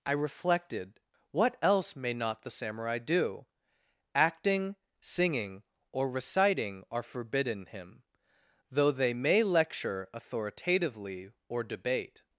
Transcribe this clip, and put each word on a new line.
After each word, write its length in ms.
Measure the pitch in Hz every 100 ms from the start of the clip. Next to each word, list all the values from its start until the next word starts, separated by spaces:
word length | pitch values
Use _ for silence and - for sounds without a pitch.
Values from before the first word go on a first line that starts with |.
I 80 | -
reflected. 840 | 147 147 - 175 175 - 107 92 _ _ _ _
"What 260 | 147 240 -
else 340 | 170 202 -
may 180 | 139 123
not 300 | 120 113 110
the 60 | 127
samurai 460 | - 113 110 113 120
do?" 480 | 120 175 123 98 - _ _ _ _ _ _
"Acting, 600 | 139 160 - 196 196 190 202 _ _
singing, 640 | - - 180 139 101 95 _ _ _
or 180 | 131 135
reciting 760 | 127 - 190 202 160 107 95 -
are 140 | 117
forbidden 640 | - 123 113 135 131 104 92
him, 360 | 101 90 117 _ _ _ _ _ _ _
though 220 | 131 147
they 220 | 131 127
may 300 | 120 139 202
lecture 680 | 214 170 160 - 113 95 95
authoritatively 1160 | 117 - 117 107 - - 180 165 110 98 92 95 _ _
or 160 | 120
debate. 600 | 110 104 123 127 92 - _